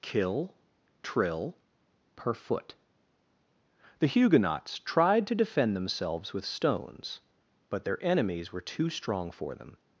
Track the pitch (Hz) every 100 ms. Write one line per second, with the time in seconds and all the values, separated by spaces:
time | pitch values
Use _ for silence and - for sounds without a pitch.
0 | - 113 92 110 185 _ _ _ _ _
1 | - 127 92 80 123 - _ _ _ _
2 | _ - 123 117 - 117 - - _ _
3 | _ _ _ _ _ _ _ _ - _
4 | 147 240 247 151 92 73 - - - -
5 | 170 220 202 220 220 - 117 98 92 -
6 | 90 82 - 101 - - 156 104 - -
7 | - - _ _ _ _ _ 101 98 98
8 | 175 180 104 85 85 90 - - 165 -
9 | - 98 87 - 73 65 62 - _ _